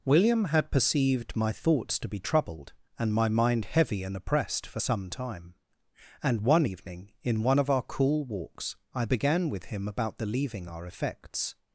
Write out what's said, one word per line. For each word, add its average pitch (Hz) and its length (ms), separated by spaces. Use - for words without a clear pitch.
William 208 420
had 151 260
perceived 135 640
my 110 160
thoughts - 480
to - 80
be 101 120
troubled 85 540
and 110 160
my 110 160
mind 113 360
heavy 110 380
and 95 120
oppressed - 520
for - 140
some 98 320
time; 90 440
and 120 180
one 143 240
evening, 92 600
in 113 200
one 131 160
of 139 100
our 135 140
cool 143 420
walks, 104 520
I 123 100
began 139 460
with 98 160
him 101 220
about 110 300
the 113 80
leaving 110 420
our 85 180
effects. - 720